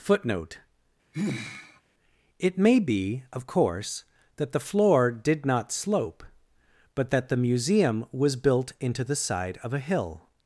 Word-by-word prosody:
Footnote: 115 - 0 1.8
It 185 +1 0
may 225 +6 +7
be, 110 - -1
of 130 -1 -9
course, - - -1 0.3
that 150 - -4
the 150 - +1
floor 195 -13 +4
did 145 +6 -1
not 120 -3 0
slope, 200 - -2 0.7
but 135 -2 -2
that 130 -2 +1
the 130 - 0
museum 125 - +2
was 140 +1 +1
built 130 0 +1
into 130 0 -3
the 145 - -2
side 90 -10 -2
of 120 +3 -6
a - - 0
hill. 135 - -4
130 Hz, 140 wpm, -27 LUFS, 120-155 Hz, 1.8 s, may